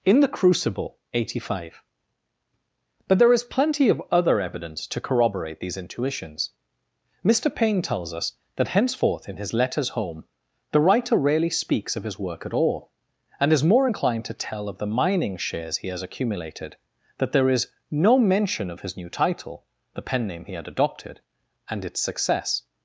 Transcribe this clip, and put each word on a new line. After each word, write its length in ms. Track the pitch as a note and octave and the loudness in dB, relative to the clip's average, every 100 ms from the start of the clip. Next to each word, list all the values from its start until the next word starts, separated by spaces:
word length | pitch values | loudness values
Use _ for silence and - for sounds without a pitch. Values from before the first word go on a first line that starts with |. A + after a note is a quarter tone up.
In 180 | - B3 | 6 6
the 60 | C#4 | 4
Crucible 680 | - F#3 F3+ A#2+ G2 E2 _ _ | 4 4 4 0 -2 -8 _ _
eighty 400 | A#2+ A2 B2+ - | -4 -2 -6 -4
five 260 | G2 E2+ - _ _ _ _ _ _ _ _ _ _ _ _ - | -6 -6 -16 _ _ _ _ _ _ _ _ _ _ _ _ 0
But 120 | F#3+ | 4
there 120 | A#3+ | 6
is 120 | A#3+ | 4
plenty 440 | - - D#4 D4 C4 | 2 0 0 4 2
of 140 | D3 - | 2 2
other 300 | F3 E3 A2 | 2 2 0
evidence 460 | F2+ F2 E2 D#2+ - | 0 -6 -8 -10 -8
to 140 | C3 | -8
corroborate 600 | - B2 A#2 F#2+ D#2+ D#2+ | 0 2 2 0 -6 -6
these 180 | F#2 F#2+ | -6 -6
intuitions. 720 | F2 - C3 - E2 D#2 - _ _ _ _ _ _ _ | -10 -6 -4 -4 -10 -8 -8 _ _ _ _ _ _ _
Mister 280 | F#3 A3+ - | 2 2 0
Paine 320 | - A3 G3+ | 0 0 0
tells 320 | - G2+ E2+ | -2 -4 -4
us 180 | E2 - _ _ | -6 -8 _ _
that 140 | - B2+ | -2 0
henceforth, 580 | F#3+ B3 - A2+ E2 - | 2 0 2 0 0 -8
in 80 | |
his 180 | F2 G2+ | -8 -2
letters 360 | A2+ B2+ - B2+ | 0 0 0 -2
home, 340 | - F#2 D#2+ - _ _ _ _ | -2 -4 -6 -14 _ _ _ _
"the 80 | D#3 | 4
writer 380 | D#3+ A3+ B3+ G#3 | 6 4 4 2
rarely 320 | C#3+ D#3 E3 | 4 2 0
speaks 480 | - - B2+ - A2 | -2 0 -2 -2 -6
of 80 | |
his 120 | G#2 G2 | -6 -4
work 280 | F#2 E2 | -6 -6
at 80 | - | -4
all, 380 | A#2+ D#3+ E2 - _ _ _ _ _ | 0 0 -2 -10 _ _ _ _ _
and 100 | D3 | 2
is 100 | D3+ | 4
more 280 | D#3 A#3 C4 | 6 4 4
inclined 400 | G#3 C3 A2+ - | 0 0 -2 -6
to 80 | |
tell 340 | - - G#2+ G#2 | -8 -8 -6 -6
of 80 | G2 | -4
the 180 | G#2 | -2
mining 440 | A2+ D#3+ G3 A#2 F#2 | 0 2 0 -2 -4
shares 400 | - E2+ E2 - | -6 -6 -6 -6
he 100 | F#2+ | -6
has 140 | F2+ | -6
accumulated," 760 | F2+ - B2 G2 D#2+ - D#2 - _ _ _ - | -8 -4 -2 -2 -6 -10 -12 -12 _ _ _ -6
that 160 | B2+ | 0
there 160 | C#3 C3 | 2 4
is 200 | B2+ - _ _ | 2 -2 _ _
"no 280 | D3 F#3 B3+ | 0 4 4
mention 520 | G#3+ F#3+ G#3 - F2+ | 4 2 0 -4 -6
of 120 | E2+ | -6
his 160 | F#2+ - | -10 -10
new 100 | F2 | -10
title", 560 | - E3 F3 - D2 _ _ _ | -2 -2 -2 -8 -14 _ _ _
the 80 | - | -12
pen 260 | - B2+ A2 | -4 -4 -4
name 160 | E2+ | -8
he 80 | F2 | -8
had 160 | F2+ E2+ | -10 -6
adopted, 540 | G2+ C#3+ - - C#2+ _ _ _ _ - | -2 -2 -2 -16 -18 _ _ _ _ -8
"and 160 | G#2+ F2+ | -6 -6
its 160 | - | -6
success." 640 | - - - C3+ - - _ _ | -6 -4 -2 -2 -2 -8 _ _